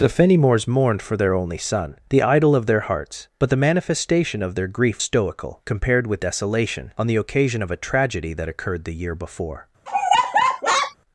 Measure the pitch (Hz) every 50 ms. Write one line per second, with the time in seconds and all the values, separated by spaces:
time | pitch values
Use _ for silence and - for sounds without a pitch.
0 | 139 127 - - 170 190 185 170 143 131 120 110 - - 123 135 135 123 107 95
1 | - - 110 101 101 95 92 92 90 85 85 - - - 113 104 85 73 71 _
2 | _ _ 135 135 123 117 139 151 156 151 143 131 110 113 110 107 - - 95 73
3 | 73 _ - - - _ _ _ 143 127 135 131 139 151 170 180 - - 165 -
4 | - - 170 170 165 - - 107 98 92 101 92 92 92 101 - 123 120 101 -
5 | - - - 120 101 85 - - - 64 - _ _ - 117 98 - 113 123 123
6 | 120 107 104 92 92 87 - - 104 101 110 113 113 101 - - 64 - - -
7 | 110 117 113 110 104 - - 139 139 131 113 113 101 87 87 - - - - 131
8 | 135 120 - 90 76 80 80 78 82 80 80 - - 101 90 82 80 85 82 80
9 | 87 87 82 85 90 - - - 90 80 73 - - _ _ _ _ - - 807
10 | 807 740 831 960 1017 - - 932 988 1047 - - - 508 - 508 - 1077 - _
11 | _ _